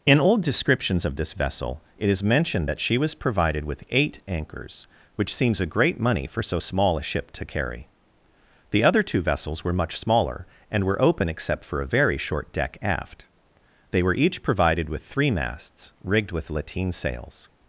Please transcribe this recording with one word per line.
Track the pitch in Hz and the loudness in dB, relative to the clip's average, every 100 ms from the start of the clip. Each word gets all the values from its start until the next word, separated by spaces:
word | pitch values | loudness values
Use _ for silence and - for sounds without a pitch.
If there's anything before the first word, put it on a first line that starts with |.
In | - 143 | 6 6
old | 180 226 | 6 4
descriptions | 175 - - 131 - 90 | 2 0 2 0 2 0
of | 85 | 0
this | 67 78 | -2 -4
vessel | - 69 - 62 67 _ | -2 -2 0 -4 -8 _
it | - 101 | -2 0
is | 95 | 2
mentioned | 101 131 170 101 | 2 2 2 0
that | 73 73 | -2 -2
she | - 117 | 0 0
was | 156 | 0
provided | - 135 95 82 76 | -2 -2 2 2 0
with | 76 69 - | -4 -8 -2
eight | 127 147 - - | 0 0 -4 -6
anchors, | 85 76 - - - - _ _ - | -6 -6 -12 -14 -16 -18 _ _ -4
which | 104 | -2
seems | - 123 101 | 2 2 2
a | 87 | 0
great | 98 147 - | 2 0 2
money | 120 95 | 0 0
for | 67 - | -2 -6
so | - 87 | -4 -4
small | - 92 98 78 | -2 2 2 2
a | |
ship | - 82 - | -2 -6 -6
to | - - | -12 -8
carry. | 80 62 60 - _ _ _ _ _ _ _ _ | -6 -6 -8 -16 _ _ _ _ _ _ _ _
The | 104 | 4
other | 127 214 | 4 4
two | 202 98 | 2 0
vessels | 80 71 - 78 | 0 -2 -2 -4
were | 87 | -2
much | 90 82 - | -2 -2 -4
smaller, | - 113 76 - - - _ | 2 2 2 -4 -14 -20 _
and | 107 | -2
were | 95 98 | 0 4
open | 143 175 87 | 2 4 -2
except | 82 - 76 | -2 -2 -2
for | - 71 | -2 -4
a | 69 | 0
very | 120 139 69 | 0 0 0
short | - 73 - | -2 -4 -4
deck | - 65 - | -4 -4 -4
aft. | 101 85 - - - _ _ _ _ _ _ | -4 -4 -6 -16 -20 _ _ _ _ _ _
They | 95 | 2
were | 90 | 2
each | 98 165 - | 2 2 0
provided | - 101 82 82 78 | -2 2 4 2 -2
with | 78 | -6
three | - - 147 | -6 0 0
masts, | 92 62 60 - - - _ | 0 -2 -6 -14 -14 -16 _
rigged | - 107 98 | 0 0 0
with | 85 - | -6 -4
lateen | 76 - 95 92 | -6 -4 -4 -2
sails. | 87 69 60 - - - _ | -2 -4 -6 -10 -14 -16 _